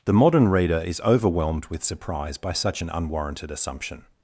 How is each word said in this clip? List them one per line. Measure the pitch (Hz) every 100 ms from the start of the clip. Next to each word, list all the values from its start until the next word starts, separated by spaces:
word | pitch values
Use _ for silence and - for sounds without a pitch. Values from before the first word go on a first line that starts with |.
The | -
modern | 104 151 160 110
reader | 92 90 82
is | 85 82
overwhelmed | 107 123 107 85 78 80 -
with | 82
surprise | - 87 - 78 73 71
by | 92
such | 87 85 -
an | 85
unwarranted | 80 80 78 76 76 76
assumption. | 73 - 67 - 67 _ _